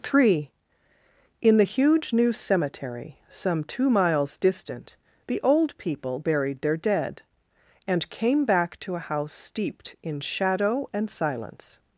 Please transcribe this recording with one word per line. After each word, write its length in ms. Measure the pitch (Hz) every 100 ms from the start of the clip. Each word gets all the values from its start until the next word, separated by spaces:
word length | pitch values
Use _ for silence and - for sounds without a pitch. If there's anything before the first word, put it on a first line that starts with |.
Three, 460 | - 277 240 165 147 _ _ _ _ _ _ _ _ _
In 140 | 226 220
the 160 | 202
huge 380 | - 285 320 -
new 220 | 233 240
cemetery, 840 | 226 - 185 147 - 127 120 123 - _
some 340 | - 190 170
two 240 | 151 - 269
miles 520 | 220 180 151 143 -
distant, 560 | 190 185 - 123 - _ _ _ -
the 140 | 240
old 340 | 247 302 320 -
people 440 | 180 143 127 127
buried 400 | 160 151 139 139
their 160 | 151 160
dead, 460 | 214 185 135 143 _ _ _ _ _ _
and 240 | - 180 -
came 360 | - 226 285
back 340 | 254 185 170 -
to 160 | -
a 120 | 175 -
house 260 | 147 151
steeped 640 | - - - 180 - - -
in 200 | 165 147
shadow 680 | - - 190 190 202 254 -
and 180 | 208 220
silence. 680 | - 156 123 110 - - - _